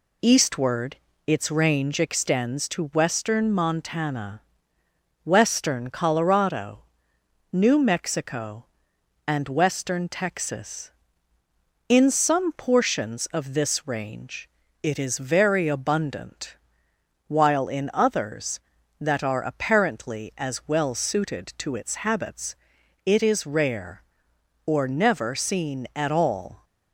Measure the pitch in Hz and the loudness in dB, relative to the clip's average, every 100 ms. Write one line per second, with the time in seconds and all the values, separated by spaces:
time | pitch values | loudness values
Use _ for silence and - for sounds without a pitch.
0 | _ _ 226 262 - - 131 120 127 - | _ _ 6 6 4 0 0 0 -4 -10
1 | _ _ - 151 - 156 160 143 139 143 | _ _ 0 0 0 2 2 2 0 0
2 | 160 - - 135 120 139 - - 151 156 | -2 -2 0 0 0 -6 -6 -4 -2 2
3 | 170 - - 220 220 196 165 160 - 160 | 2 0 -2 0 2 2 0 -2 -4 -4
4 | 156 127 101 107 _ _ _ _ _ _ | -4 -4 -8 -12 _ _ _ _ _ _
5 | _ _ 151 190 226 - 160 127 123 - | _ _ 4 6 6 2 -2 -4 -6 0
6 | 170 160 170 196 190 139 101 104 _ _ | 2 2 4 4 2 -2 -8 -14 _ _
7 | _ _ _ _ _ 180 214 302 254 175 | _ _ _ _ _ 2 4 6 4 0
8 | - - - 127 110 107 _ _ _ _ | -2 -6 -6 -8 -8 -12 _ _ _ _
9 | _ _ - 147 139 135 185 - - 175 | _ _ -2 -2 -2 2 2 2 -6 -4
10 | 175 - 180 - - 113 107 - - _ | -4 -6 -8 -6 -8 -8 -10 -16 -18 _
11 | _ _ _ _ _ _ _ _ _ 247 | _ _ _ _ _ _ _ _ _ 6
12 | 269 - - 339 370 - - 247 240 - | 6 4 2 2 0 -4 2 2 2 -2
13 | 110 117 - 165 135 139 147 - - 113 | -4 -8 -6 -6 -4 -2 0 -2 -4 -6
14 | 107 117 127 - - _ _ _ 160 139 | -8 -12 -14 -16 -18 _ _ _ -4 -2
15 | 131 - 131 170 208 196 160 139 135 156 | -4 -6 0 4 4 4 0 0 0 0
16 | 151 110 - _ - - _ _ _ _ | 0 -6 -12 _ -18 -18 _ _ _ _
17 | _ _ _ 151 147 147 120 139 139 - | _ _ _ 4 4 4 0 -4 -4 0
18 | 254 170 107 - - - _ _ _ _ | 0 0 -6 -10 -10 -12 _ _ _ _
19 | 151 143 139 131 - - - 220 180 110 | -2 0 0 -2 -4 -8 2 4 4 -2
20 | - 110 107 - 135 120 - 156 143 120 | -8 -8 -10 -8 -6 -6 -2 0 0 -2
21 | - 208 196 95 - - 156 120 - - | -2 -2 -2 -6 -10 -8 -6 -6 -8 -6
22 | 214 220 - - - - _ _ _ _ | -2 -2 -4 -8 -12 -14 _ _ _ _
23 | - 214 220 208 147 151 143 110 87 98 | 2 4 4 0 0 0 0 -2 -8 -16
24 | _ _ _ _ _ _ - 151 131 139 | _ _ _ _ _ _ -2 0 0 2
25 | 226 226 113 139 - 190 156 135 120 147 | 2 2 -4 -4 -4 -2 -4 -6 -8 -4
26 | 143 156 156 98 92 - _ _ _ | 0 2 2 -2 -10 -18 _ _ _